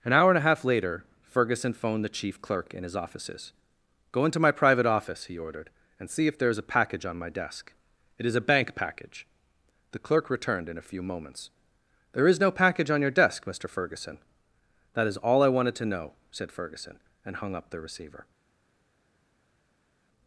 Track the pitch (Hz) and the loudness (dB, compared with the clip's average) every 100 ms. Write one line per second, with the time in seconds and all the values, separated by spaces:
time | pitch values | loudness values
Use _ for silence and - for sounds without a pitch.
0 | 120 135 185 175 151 151 127 120 92 87 | 4 6 6 6 4 2 2 2 0 -6
1 | - _ _ 127 117 120 127 110 117 110 | -12 _ _ 0 2 0 -2 -4 -2 -2
2 | 107 - 101 - - 95 - - 90 92 | -4 -4 -8 -8 -6 -6 -4 -10 -8 -6
3 | 85 - - - - _ _ _ _ _ | -8 -12 -12 -12 -16 _ _ _ _ _
4 | _ 123 151 160 156 - 139 127 117 110 | _ 0 0 4 4 6 6 6 4 2
5 | - 87 - 85 80 78 78 _ _ _ | -2 -12 -10 -10 -10 -12 -16 _ _ _
6 | 95 - 156 - 123 107 - 123 110 92 | -8 -2 -2 2 0 0 0 2 2 -2
7 | 95 85 85 92 80 - - _ _ _ | -8 -8 -8 -8 -10 -12 -18 _ _ _
8 | _ _ 117 117 107 139 123 - 87 - | _ _ -2 0 4 2 2 -4 -8 -8
9 | - - - _ _ _ _ _ _ - | -18 -20 -20 _ _ _ _ _ _ -14
10 | - 156 160 127 - 92 82 82 - 95 | 0 0 0 -4 -2 -2 -4 -10 -10 -8
11 | 90 90 76 - - _ _ _ _ _ | -6 -8 -10 -16 -18 _ _ _ _ _
12 | _ 131 156 175 196 185 185 175 147 147 | _ 2 4 4 2 4 2 2 0 2
13 | 139 139 175 - - 90 - - 87 80 | 2 4 4 2 -10 -10 -8 -6 -6 -8
14 | - 73 _ _ _ _ _ _ _ - | -14 -16 _ _ _ _ _ _ _ -2
15 | 110 95 113 131 139 127 123 117 113 92 | -2 0 4 6 6 4 0 -2 -4 -4
16 | 78 _ _ - 90 - 82 78 - - | -8 _ _ -10 -10 -8 -10 -10 -16 -18
17 | _ _ - 92 101 90 _ 85 80 - | _ _ -12 -8 -8 -8 _ -12 -12 -14
18 | 80 73 - _ _ _ _ _ _ _ | -14 -16 -20 _ _ _ _ _ _ _
19 | _ _ _ _ _ _ _ _ _ _ | _ _ _ _ _ _ _ _ _ _
20 | _ _ | _ _